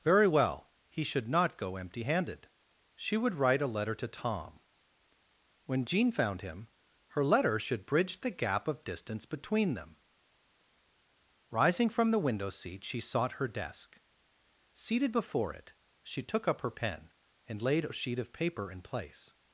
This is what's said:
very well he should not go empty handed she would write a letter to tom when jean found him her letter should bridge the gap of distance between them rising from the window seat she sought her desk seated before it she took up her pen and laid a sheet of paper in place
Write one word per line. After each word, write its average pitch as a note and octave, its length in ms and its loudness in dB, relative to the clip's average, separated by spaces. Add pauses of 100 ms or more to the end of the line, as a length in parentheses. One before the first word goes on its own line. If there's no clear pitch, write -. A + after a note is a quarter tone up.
very G3 240 6
well B2+ 420 4 (200)
he D#3+ 140 -4
should A#2+ 240 -2
not E3+ 300 2
go F#2+ 180 -4
empty F#2 280 -8
handed D3 460 -2 (460)
she - 220 -2
would A3 180 0
write C3+ 260 4
a B2+ 140 -2
letter G#2+ 200 0
to - 120 -6
tom F2 520 -4 (1040)
when C3 200 0
jean A3 260 2
found G#2 320 0
him F#2+ 260 -10 (460)
her C#3+ 100 2
letter D#3 360 4
should G#2+ 260 -4
bridge F3+ 360 0
the B3 100 -2
gap G#2 360 0
of C#3+ 160 -4
distance G#2 420 -6
between G3 480 0
them D#2+ 240 -10 (1500)
rising F3 400 4
from A3+ 220 2
the G3+ 140 2
window G2+ 240 0
seat F#2 340 -8
she - 160 -6
sought B2 340 0
her C3+ 140 -4
desk F#2 520 -8 (760)
seated A#3+ 380 0
before B2+ 420 0
it - 200 -18 (280)
she - 220 -8
took - 240 -2
up - 140 0
her A#2+ 100 -4
pen D#2+ 400 -6 (360)
and G#2+ 140 -6
laid D3 220 2
a - 100 -8
sheet A#2+ 260 -4
of A2+ 120 -8
paper A2 400 -4
in F#2 100 -12
place - 520 -8 (200)